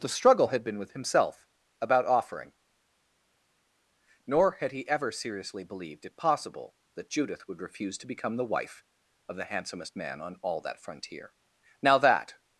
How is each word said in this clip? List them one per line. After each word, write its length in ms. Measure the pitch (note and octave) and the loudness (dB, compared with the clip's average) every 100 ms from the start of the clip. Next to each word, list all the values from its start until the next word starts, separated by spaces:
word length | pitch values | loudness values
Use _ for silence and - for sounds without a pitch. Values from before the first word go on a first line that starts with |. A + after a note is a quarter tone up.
The 80 | C3+ | -6
struggle 380 | - B3+ A#3+ B2 | 6 6 8 4
had 160 | B2+ | 2
been 160 | A2+ G#2 | -4 -6
with 140 | G2 | -8
himself, 540 | C3+ B2+ E3 F2 - _ _ _ _ | -8 0 2 2 -2 _ _ _ _
about 280 | A2+ C3 B2 | 2 2 4
offering, 460 | B2 - D#2 C2 _ _ _ _ _ _ _ _ _ _ _ _ _ _ _ _ _ - | 2 2 -12 -14 _ _ _ _ _ _ _ _ _ _ _ _ _ _ _ _ _ 0
nor 300 | D3 F#3+ - | 4 4 2
had 100 | C#3 | -6
he 160 | C3 A#2 | -6 -2
ever 240 | D3+ B2+ | -2 -2
seriously 520 | - A#2+ G2+ F#2 G2+ | -6 -8 -8 -8 -12
believed 420 | F2+ F#2+ E2+ D2+ | -10 -10 -10 -12
it 100 | - | -18
possible 600 | - E3 D3 - - - _ _ | -2 0 0 -2 -12 -16 _ _
that 160 | - - | -16 -6
Judith 400 | D3+ A#2+ F2 - | -4 -4 -6 -12
would 140 | E2+ | -12
refuse 340 | F2+ - G2+ - | -12 -8 -8 -8
to 100 | C3 | -12
become 300 | B2+ A#2 A#2 | -8 -6 -4
the 80 | |
wife 400 | B2 D#2+ B1 - _ _ _ _ - | -2 -4 -4 -14 _ _ _ _ -14
of 100 | F2+ | -10
the 120 | F2+ | -6
handsomest 480 | G2+ F2+ F#2 D#2+ G2 | -6 -6 -12 -12 -10
man 240 | D2+ C#2 | -8 -8
on 160 | E2+ F#2 | -10 -6
all 180 | F#2 D#2+ | -6 -4
that 180 | C2 - | -6 -10
frontier. 540 | - D2 - D2 - _ _ _ _ _ | -14 -14 -14 -14 -16 _ _ _ _ _
Now 160 | C#3 C3+ | 6 8
that 440 | C3+ F#2 A1 - _ | 8 4 0 -20 _